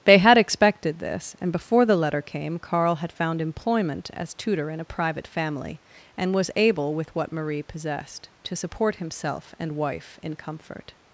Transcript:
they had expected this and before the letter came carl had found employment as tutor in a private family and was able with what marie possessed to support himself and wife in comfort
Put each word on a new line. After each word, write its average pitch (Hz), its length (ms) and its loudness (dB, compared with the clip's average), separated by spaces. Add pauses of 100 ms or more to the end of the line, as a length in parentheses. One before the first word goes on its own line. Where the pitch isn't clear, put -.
they 202 140 10
had 226 200 8
expected 202 600 2
this - 420 -8
and 185 120 -2
before 233 340 2
the 220 100 4
letter 147 280 -2
came 151 340 -8
carl 170 380 0
had 160 160 -8
found 165 280 -2
employment 165 720 -2
as - 200 -8
tutor 156 380 -2
in 160 80 -8
a 165 60 -8
private 160 420 -4
family 156 520 -6 (380)
and 185 160 0
was 190 220 0
able 170 400 2
with 156 180 -6
what 160 180 -4
marie 151 320 -6
possessed 151 640 -10 (160)
to - 100 -6
support 208 420 -2
himself - 640 -8
and 160 140 -6
wife 147 480 -6
in 156 140 -6
comfort - 580 -14 (200)